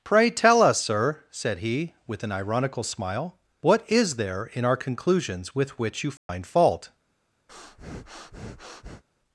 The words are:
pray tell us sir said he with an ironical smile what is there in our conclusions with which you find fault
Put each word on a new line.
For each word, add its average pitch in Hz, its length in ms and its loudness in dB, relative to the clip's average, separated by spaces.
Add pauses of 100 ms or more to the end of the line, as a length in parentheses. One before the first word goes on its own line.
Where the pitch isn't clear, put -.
pray 226 280 4
tell 233 320 6
us 151 180 6
sir 117 500 -2
said 104 300 -4
he 120 360 -4 (120)
with 110 160 -8
an 107 80 -6
ironical 110 540 -4
smile 110 520 -6 (260)
what 196 280 4
is 175 240 2
there 101 380 -4
in 123 120 -4
our 127 120 2
conclusions 127 800 -2
with 135 220 -4
which 110 260 -4
you - 80 -4
find 90 340 -12
fault 151 440 2 (2500)